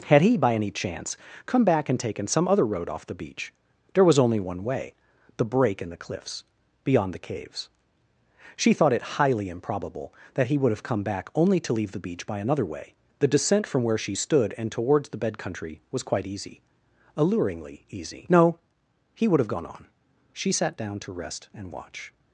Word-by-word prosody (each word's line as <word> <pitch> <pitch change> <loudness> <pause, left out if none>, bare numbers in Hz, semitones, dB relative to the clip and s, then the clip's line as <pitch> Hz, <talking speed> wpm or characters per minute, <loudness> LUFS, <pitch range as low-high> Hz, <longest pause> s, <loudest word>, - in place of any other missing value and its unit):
Had 145 -1 +8
he, 230 +5 +6
by 120 -5 +3
any 105 -2 -2
chance, - - -5 0.3
come 255 -1 +4
back 160 -8 +3
and 125 -2 +1
taken 105 -4 -4
some 160 - +2
other 195 +2 +5
road 95 -5 -4
off - - -8
the - - -9
beach? - - -10 0.4
There 195 0 +7
was 160 -4 +7
only 115 -4 +4
one 90 -1 -7
way: 130 +3 -4 0.4
the 125 - +1
break 125 -4 +2
in 85 - -8
the 85 - -13
cliffs, - - -9 0.4
beyond 120 -10 +2
the 80 - -13
caves. - - -9 0.9
She - - +5
thought - - +4
it - - -3
highly 130 -9 +2
improbable 90 0 -8 0.2
that - - +1
he 150 - +1
would 135 -4 +3
have 105 - -5
come 105 - -3
back 100 -3 -5
only 175 +4 +4
to 145 - -3
leave 110 -4 -2
the 105 - -8
beach 90 -1 -10
by 105 -2 -6
another - - 0
way, - - -11 0.3
the 145 - +4
descent 200 +9 +3
from 135 -4 0
where 110 -1 +1
she 100 -2 -5
stood 100 0 +2
and 110 -1 -5
towards 145 +5 +2
the - - -10
bed 110 -1 -4
country 80 -4 -10
was - - -3
quite 95 - -2
easy, 95 -9 -10 0.6
alluringly 85 - -1
easy. 80 - -11
No, 170 -1 +7 0.6
he 225 - +1
would 160 -6 +4
have 115 - 0
gone - - -6
on. - - -17 0.4
She 190 -1 -2
sat 180 -5 0
down 100 -2 -7
to 100 - -11
rest 90 -2 -10
and - - -14
watch. - - -13
115 Hz, 205 wpm, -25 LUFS, 100-150 Hz, 0.9 s, Had